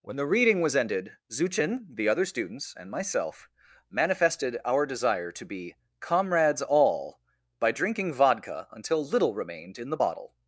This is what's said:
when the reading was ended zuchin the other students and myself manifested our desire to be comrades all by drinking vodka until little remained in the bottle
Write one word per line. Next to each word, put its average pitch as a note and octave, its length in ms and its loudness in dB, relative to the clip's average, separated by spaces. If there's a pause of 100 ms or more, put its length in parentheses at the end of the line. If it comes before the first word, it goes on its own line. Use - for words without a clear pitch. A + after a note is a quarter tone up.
when - 120 -8
the C#3+ 100 -2
reading G#3 360 4
was D3 140 2
ended G2+ 420 0 (140)
zuchin F3+ 540 -2 (100)
the G#2+ 140 2
other C#3+ 160 2
students A2 500 -8
and F#2+ 140 -14
myself G#2+ 580 -6 (400)
manifested D3 800 0
our C#3 220 2
desire A2 460 -2
to - 120 -12
be F2+ 300 -10 (240)
comrades E3+ 640 2
all F#2+ 560 2 (400)
by A#2 120 4
drinking F3+ 420 -2
vodka A2+ 580 2
until D3+ 340 -2
little D#3 300 2
remained E2+ 420 -8
in B2 140 -8
the D#3 60 -2
bottle E2+ 420 -2 (100)